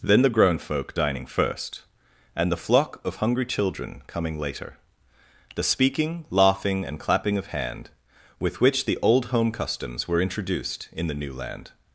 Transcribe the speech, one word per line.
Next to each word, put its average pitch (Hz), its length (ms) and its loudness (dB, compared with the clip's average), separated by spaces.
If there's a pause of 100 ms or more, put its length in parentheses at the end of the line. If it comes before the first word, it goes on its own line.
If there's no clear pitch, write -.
Then 107 200 6
the 135 60 4
grown 101 280 4
folk 71 380 -6
dining 69 320 -2
first, - 560 -4 (540)
and 87 160 2
the 87 40 2
flock 131 480 0
of 90 120 -4
hungry 123 300 0
children 76 640 -4
coming 80 320 -4
later; 73 380 -6 (760)
the 90 80 -2
speaking, 156 680 0
laughing, 95 560 4
and 73 140 -6
clapping 101 380 0
of 95 100 -4
hand, 60 420 -6 (480)
with 87 220 -2
which 139 240 4
the 98 160 0
old 127 260 4
home 117 260 2
customs - 540 -6
were 85 140 2
introduced 92 720 -4
in 85 160 -4
the 76 60 -2
new 73 180 -6
land. 55 400 -10 (220)